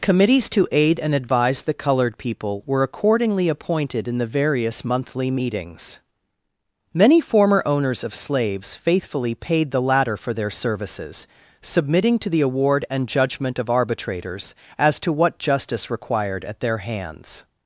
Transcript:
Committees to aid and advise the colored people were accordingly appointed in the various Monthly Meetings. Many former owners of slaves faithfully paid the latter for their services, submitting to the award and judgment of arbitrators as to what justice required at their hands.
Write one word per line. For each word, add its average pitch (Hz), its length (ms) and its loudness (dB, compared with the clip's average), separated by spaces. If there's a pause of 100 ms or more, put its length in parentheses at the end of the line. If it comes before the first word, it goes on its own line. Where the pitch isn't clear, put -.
Committees 202 480 4
to - 220 2
aid 151 280 4
and 151 140 -2
advise 127 480 0
the 151 140 -2
colored 131 420 0
people 104 480 -4
were 135 160 0
accordingly 208 680 2
appointed 147 600 -2
in 120 100 -2
the 120 80 0
various 123 580 -2
Monthly 127 460 -2
Meetings. 107 720 -6 (920)
Many 262 300 6
former 202 460 4
owners 139 360 0
of 113 120 -6
slaves 107 580 -4
faithfully 143 600 -2
paid 160 340 0
the 127 120 0
latter 131 360 2
for 120 160 -6
their 107 160 -2
services, 101 760 -6 (340)
submitting 180 560 2
to 185 140 -4
the 160 100 2
award 139 480 2
and 131 180 -2
judgment 131 520 -2
of 117 100 -4
arbitrators 110 880 -4 (240)
as 151 220 4
to 170 120 0
what 160 240 2
justice - 540 -2
required 104 540 -2
at - 160 -10
their 113 180 0
hands. 92 640 -10 (220)